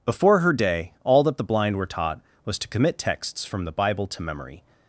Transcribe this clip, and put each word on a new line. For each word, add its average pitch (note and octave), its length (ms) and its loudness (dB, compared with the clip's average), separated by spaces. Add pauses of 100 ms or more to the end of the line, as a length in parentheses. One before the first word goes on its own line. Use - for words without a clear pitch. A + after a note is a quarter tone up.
Before F#3+ 360 4
her F3 120 4
day F2+ 420 0 (100)
all C3 200 6
that D3 140 0
the - 60 -4
blind G#2 320 0
were G2 100 -2
taught D#2+ 360 -4 (220)
was G#2 160 -6
to - 80 -8
commit C3+ 300 0
texts - 480 -6
from F#2 220 -6
the D#2 60 -6
Bible G2+ 340 0
to - 160 -12
memory. C#2+ 420 -10 (240)